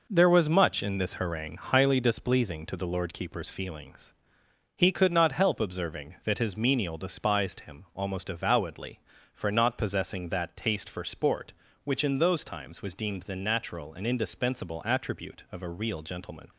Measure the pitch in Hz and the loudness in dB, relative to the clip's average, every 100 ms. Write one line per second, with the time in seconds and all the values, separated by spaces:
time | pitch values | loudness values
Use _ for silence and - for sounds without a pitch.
0 | _ 180 175 175 151 175 156 - 104 98 | _ 6 8 8 6 4 4 2 -2 0
1 | 92 - 90 82 78 85 - 131 135 135 | -2 0 -2 -2 -6 -10 2 4 6 4
2 | 120 - - 127 104 80 80 87 90 90 | 2 0 0 2 2 -4 -6 -4 -2 0
3 | 87 - 87 85 80 - 92 76 71 - | -2 -4 -8 -6 -6 -6 -6 -8 -12 -18
4 | - _ _ _ _ _ _ _ 180 - | -20 _ _ _ _ _ _ _ 2 6
5 | 185 170 165 131 190 131 104 90 85 78 | 4 6 4 4 2 4 -2 0 -4 -4
6 | 71 - - 104 113 98 120 139 90 80 | -12 -6 -2 0 0 0 0 2 -2 -4
7 | 92 - 107 101 98 - - 71 90 - | -6 -2 0 2 0 -4 -14 -16 -14 -4
8 | 98 95 - 85 98 120 87 - - - | -2 -2 -4 -4 2 2 2 -6 -14 -14
9 | _ - _ - 104 107 120 - 104 95 | _ -20 _ -4 0 4 2 2 0 0
10 | 95 98 90 92 85 - 113 104 - - | -2 -4 -2 -2 -4 -4 -4 -2 -4 -8
11 | - - 147 113 - - _ _ - 131 | -8 0 0 0 -6 -20 _ _ -4 0
12 | 143 135 170 175 - 78 65 - 98 - | 0 2 2 0 -4 -10 -10 -8 -8 -4
13 | 107 98 87 92 98 113 - 85 76 82 | -4 -4 -6 -4 -2 -2 -4 -8 -10 -6
14 | 110 123 107 - 127 127 87 82 101 131 | -2 0 -2 -2 -2 -2 -4 -6 -2 -2
15 | - 101 82 - - 87 90 87 113 82 | -2 -6 -8 -14 -12 -8 -6 -4 -4 -4
16 | 80 90 - 78 - | -6 -8 -8 -12 -14